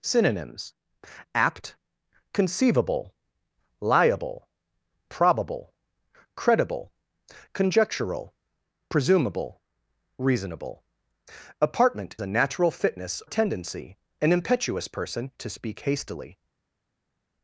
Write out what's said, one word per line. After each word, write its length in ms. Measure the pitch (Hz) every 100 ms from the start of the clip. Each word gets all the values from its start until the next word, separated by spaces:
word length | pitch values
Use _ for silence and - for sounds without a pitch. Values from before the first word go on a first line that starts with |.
Synonyms: 680 | - 240 180 95 65 60 - _ _ _ - - -
apt, 400 | 120 127 - - - _ _ _ _ _
conceivable, 800 | - 185 - 262 139 101 73 95 _ _ _ _ _ _ _
liable, 720 | 104 139 165 95 76 50 _ _ _ _ _ _ _
probable, 680 | - 175 131 87 69 - _ _ _ _ _ _
credible, 580 | - - 220 90 71 52 _ _ _ _ - -
conjectural, 800 | - 190 190 214 - 101 85 - _ _ _ _ _ _
presumable, 720 | 156 131 185 117 90 67 - _ _ _ _ _ -
reasonable. 680 | 131 123 95 80 69 50 _ _ _ _ - - - -
Apartment 560 | 151 - 247 104 90 -
a 60 | 98
natural 440 | 107 135 - 175
fitness 500 | - 190 - 90 -
tendency; 760 | - - 214 95 87 87 65 - _ _
an 100 | 156
impetuous 540 | 175 175 240 - 92 -
person 460 | - 87 - 131 -
to 120 | 117
speak 280 | - 113 104
hastily. 640 | - 139 - 80 67 - _ _ _ _ _ _ _ _ _ _